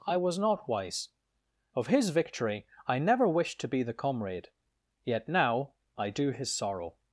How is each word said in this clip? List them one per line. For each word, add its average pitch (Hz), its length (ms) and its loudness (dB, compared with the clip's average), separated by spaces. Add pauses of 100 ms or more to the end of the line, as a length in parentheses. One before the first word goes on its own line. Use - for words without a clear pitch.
I 185 100 2
was 180 220 2
not 208 280 2
wise. 98 420 -4 (640)
Of 120 120 0
his 247 220 2
victory 123 560 -2 (220)
I 127 120 2
never 226 280 4
wished 170 340 0
to - 60 -4
be 127 160 0
the 117 100 -4
comrade, 107 560 -4 (560)
yet 113 240 -2
now 139 440 2 (240)
I 104 140 -2
do 143 200 0
his 127 240 -6
sorrow." 92 400 -4 (180)